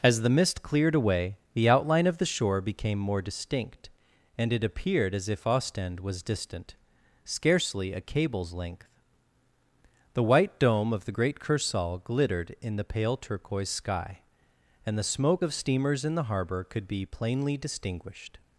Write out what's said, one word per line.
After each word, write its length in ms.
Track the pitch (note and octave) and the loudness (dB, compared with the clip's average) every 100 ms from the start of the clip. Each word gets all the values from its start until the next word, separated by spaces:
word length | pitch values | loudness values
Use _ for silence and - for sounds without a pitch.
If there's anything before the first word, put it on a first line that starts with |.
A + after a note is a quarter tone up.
As 180 | B2+ A2+ | 6 4
the 80 | A#2 | 4
mist 320 | C#3 F3+ - | 4 4 0
cleared 320 | - D3 D#3+ | 0 2 4
away 400 | D3+ G#2+ F2+ F2+ G2+ _ | 4 4 2 0 -6 _
the 160 | A#2 A2+ | 2 6
outline 380 | B2+ D3 D#3+ F3 | 6 6 4 2
of 100 | E3+ | 0
the 80 | |
shore 340 | F3+ - G#2+ F#2+ | -4 0 0 2
became 380 | G2 G#2 A2+ G2+ | -2 -4 -2 -2
more 240 | G2+ G2+ | 0 -2
distinct, 720 | F#2 - - C#3 A2 - - _ _ _ _ | -4 -10 -4 -4 -6 -14 -20 _ _ _ _
and 160 | - A#2 | -4 0
it 120 | A#2 | 0
appeared 500 | G#2+ - F#3 F#3 F#2+ | -2 -2 -2 0 0
as 160 | G2 F#2+ | -2 -4
if 160 | G#2 | -2
Ostend 540 | A#2 B2+ - - F#2 F2+ | 0 0 -2 -6 -6 -6
was 240 | F#2+ F2+ | -6 -6
distant 520 | - G#2+ - F2 - - _ _ _ _ | -4 -6 -6 -12 -14 -20 _ _ _ _
scarcely 680 | - - D#3 F3 - G2 F#2+ | -10 -2 2 2 0 -4 -4
a 80 | F#2 | -6
cable's 500 | - D3 D#3 G#2+ F2 | -4 -2 -2 -2 -6
length. 360 | F2 F2 F2 - _ _ _ _ _ _ _ _ _ _ _ _ | -6 -8 -10 -20 _ _ _ _ _ _ _ _ _ _ _ _
The 80 | - | -2
white 360 | A2+ C3+ G3+ _ | 6 6 4 _
dome 360 | B2+ G#2+ A2 | 4 4 2
of 100 | G#2+ | -2
the 80 | - | -4
great 300 | G#2 B2 - | 0 0 -2
Kursaal 580 | - D3 - G2+ F2 F2+ | -2 -2 0 -2 -2 -6
glittered 520 | - B2 C3 F2+ E2+ - | -4 0 2 2 -4 -8
in 140 | A2 G#2 | -6 -6
the 80 | |
pale 340 | G2+ A2+ A2 C3 | -4 -2 -2 -2
turquoise 540 | - G2+ - G2 G2 | -6 -10 -4 -6 -4
sky, 480 | - - F2+ E2+ F#2+ _ _ _ _ _ _ - | -6 -4 -4 -6 -14 _ _ _ _ _ _ -4
and 120 | G#2+ | -4
the 60 | |
smoke 400 | G2+ - C#3 F3+ | -2 0 2 2
of 120 | E3 | 0
steamers 500 | - - C3 C#3 C#3 | -2 -2 0 0 -2
in 120 | D3+ | -2
the 100 | E3 | -4
harbour 400 | B2 G2+ F2 F#2 | -2 -2 -2 -6
could 240 | F2+ A#2 F#2+ | -4 -8 -6
be 160 | G2+ | -6
plainly 520 | F#2+ - A2+ C3 C#3+ C#3+ | -6 -6 -2 -2 -2 -4
distinguished. 800 | D3 - G2 F2 - - - - _ | -6 -6 -6 -6 -10 -16 -20 -20 _